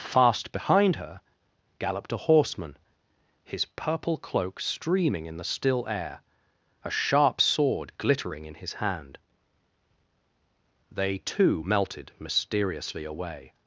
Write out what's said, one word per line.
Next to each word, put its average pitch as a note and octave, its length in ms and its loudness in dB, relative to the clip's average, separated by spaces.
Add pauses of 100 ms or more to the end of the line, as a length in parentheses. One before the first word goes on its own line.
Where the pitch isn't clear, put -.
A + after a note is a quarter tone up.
Fast - 500 4
behind F#3+ 460 4
her, F2 240 -10 (580)
galloped F#2+ 320 -4
a A#2 140 -4
horseman, G2 500 4 (720)
his - 180 -6
purple D#3+ 540 -4
cloak F#2+ 420 -2
streaming D#3 680 0
in D#2+ 120 -8
the E2+ 60 -8
still C3 440 0
air, F2 320 -6 (640)
a - 60 -6
sharp - 500 2
sword G2+ 580 0
glittering F#2 460 0
in D#2 120 -12
his - 180 -10
hand. E2 460 -4 (1700)
They, G2 300 -2
too, A#2 420 2
melted F#2 560 0
mysteriously E2 840 -4
away. D#2 480 -8 (140)